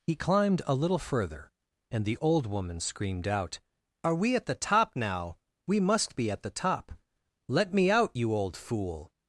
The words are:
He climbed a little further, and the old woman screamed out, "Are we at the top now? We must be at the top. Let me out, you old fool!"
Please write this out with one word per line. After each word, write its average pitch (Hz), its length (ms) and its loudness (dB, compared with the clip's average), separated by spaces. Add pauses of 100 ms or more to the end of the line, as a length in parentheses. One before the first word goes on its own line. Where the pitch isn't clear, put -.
He 165 80 0
climbed 196 500 2
a 139 100 2
little 170 240 2
further, 92 520 -4 (380)
and 107 160 0
the 110 120 0
old 156 280 2
woman 92 340 -4
screamed 95 480 -4
out, 101 320 -2 (440)
"Are 165 120 2
we 226 200 2
at 226 100 -2
the 139 100 -2
top 214 400 2
now? 92 420 -2 (300)
We 208 120 2
must 202 360 2
be 113 160 -2
at 98 120 -6
the 104 60 -6
top. - 440 -4 (540)
Let 175 260 0
me 190 180 4
out, 226 220 4
you 117 200 0
old 98 220 0
fool!" 90 560 -6 (160)